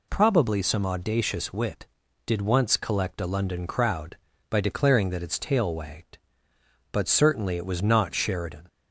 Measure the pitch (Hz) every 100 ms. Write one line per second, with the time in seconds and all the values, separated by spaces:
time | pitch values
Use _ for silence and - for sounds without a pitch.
0 | _ - 214 185 113 101 - 104 98 90
1 | 90 117 - 90 - 101 117 - - _
2 | _ _ - 107 101 127 123 - - 101
3 | 92 - 90 98 95 90 87 - 120 82
4 | 78 - _ _ _ 107 98 - 139 127
5 | 95 90 85 - - 135 95 80 76 78
6 | - - _ _ _ _ _ _ _ 104
7 | 95 - 151 131 98 87 90 90 101 113
8 | 90 - - 90 85 80 85 _ _